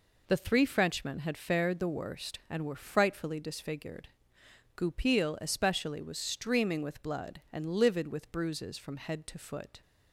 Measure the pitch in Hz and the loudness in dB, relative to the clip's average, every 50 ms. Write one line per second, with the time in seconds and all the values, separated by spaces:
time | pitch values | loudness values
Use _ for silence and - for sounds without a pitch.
0 | _ _ _ _ _ - 190 - - - 226 247 277 - - - 190 170 - - | _ _ _ _ _ 0 0 0 4 4 6 6 6 6 6 4 4 4 2 -2
1 | - 147 135 - 143 160 151 - - - 175 170 170 180 180 170 185 175 151 - | -6 -4 -6 -4 -4 -4 -4 -6 0 2 2 4 4 2 0 0 0 -2 -2 -2
2 | - 104 - - - - - - _ _ 160 160 156 147 139 - - - - 208 | -4 -6 -8 -8 -8 -10 -10 -12 _ _ -6 -4 -4 -4 -6 -8 -12 2 4 6
3 | 202 196 196 - - 151 160 156 151 160 151 - - - 156 147 - - 82 - | 6 6 2 -4 -6 -6 -6 -4 -6 -6 -8 -6 -6 -6 -6 -6 -8 -12 -12 -12
4 | - - _ _ _ _ _ _ - - - - _ _ _ - 180 170 - - | -16 -18 _ _ _ _ _ _ -20 -20 -20 -20 _ _ _ -2 -2 -2 0 2
5 | - 254 262 220 165 151 156 - - 151 - - 214 190 180 - - 160 147 - | 2 4 4 4 4 2 -2 -4 -4 -6 -2 2 2 2 2 0 -4 -4 -6 -6
6 | 156 160 160 - - - - - - 220 247 247 226 190 165 156 147 143 - - | -8 -8 -8 -6 -6 -6 -6 -6 -2 2 2 4 4 2 0 0 -2 -4 -6 -6
7 | - 160 147 139 - - - - _ _ - 156 156 160 175 202 233 240 185 175 | -6 -4 -4 -4 -6 -8 -12 -16 _ _ -8 -6 -4 -2 4 6 6 6 6 4
8 | 156 151 147 151 - - - 165 165 165 156 - - 90 - - - - 139 135 | -2 -2 -6 -8 -8 -6 -4 -2 -2 -2 -2 -4 -8 -8 -10 -10 -10 -10 -10 -8
9 | - - 160 156 156 - - 160 - - 147 - - - - - _ _ _ _ | -6 -6 -6 -6 -6 -12 -14 -14 -10 -8 -8 -8 -8 -10 -16 -20 _ _ _ _
10 | _ _ | _ _